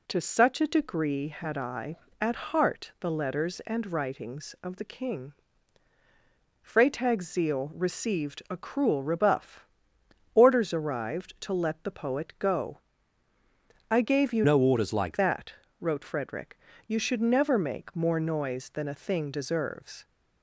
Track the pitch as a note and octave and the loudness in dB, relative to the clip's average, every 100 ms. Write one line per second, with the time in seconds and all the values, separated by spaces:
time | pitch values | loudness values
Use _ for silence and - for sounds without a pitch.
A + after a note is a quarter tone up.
0 | - F3+ - - B3 - D#4 D#4 D4 E3 | -4 -4 -2 4 4 4 0 0 0 -2
1 | D3+ C#3 D3 - D#3+ D3 B2 B2 C3+ E3 | -2 -2 -4 -8 -6 -6 -6 -6 -8 -10
2 | _ _ A3 A#3+ - D#4+ A3 - - _ | _ _ -4 -4 -4 2 2 0 -14 _
3 | F3 D#3 C#3 C#3 E3 - - A3+ A3 E3 | -4 -2 -2 -2 -2 -4 -6 -6 -4 -4
4 | C3+ C3+ A2+ C#3 - - F#3 F#3 G#3+ - | -4 -6 -10 -10 -12 -12 -12 -10 -12 -8
5 | C4 D#3 C3+ _ _ _ _ _ _ _ | -6 -6 -10 _ _ _ _ _ _ _
6 | _ _ _ _ _ _ - A3 A#3+ - | _ _ _ _ _ _ 0 4 4 4
7 | B3 A3+ F3 - D#3+ C#3 C#3+ E3 F3+ - | -2 0 -2 0 0 0 -4 -4 -4 -2
8 | A#3 F3+ D3 - - F3+ - - C#4 C#3+ | -2 -2 -2 -8 -12 -12 -6 0 0 0
9 | C#3 E3+ G#3 - - - _ _ _ _ | -2 2 4 2 -2 -20 _ _ _ _
10 | _ _ _ - B3+ B3 G3+ E3 D3+ B2+ | _ _ _ 8 8 8 0 -2 -2 -2
11 | A2 D#3+ - - - F#3 E3 - G3+ - | -2 -4 -8 -14 -4 0 0 -2 -10 -8
12 | D3 C3+ - _ G3 E3+ G#2+ - _ _ | -4 -4 -6 _ 0 0 -2 -10 _ _
13 | _ _ _ _ _ _ _ _ _ A3+ | _ _ _ _ _ _ _ _ _ 0
14 | A#3 C#4 C#4 A3 G#3 D3 C3 A#2+ G2+ G#2+ | 4 2 2 2 4 6 6 4 2 0
15 | F2+ - F#3 A#2+ - - _ _ E3+ D3 | -2 0 0 0 -8 -20 _ _ -4 -4
16 | - D#3 C3 - - - - - - A3 | -4 -6 -4 -8 -10 -20 -20 -20 -6 -4
17 | - A#3+ A#3 B3+ D4 A#3+ D3 - - E3+ | -2 0 2 2 4 2 0 -4 -8 -2
18 | E3 D#3+ D#3+ D#3 C#3 B2+ - - D3 D3 | 0 0 0 -2 -2 -6 -8 -6 -6 -6
19 | - F3+ D3 C#3+ C3 E3 C#3 - - - | -4 -4 -2 -6 -2 -2 -2 -6 -14 -20
20 | - _ _ _ | -20 _ _ _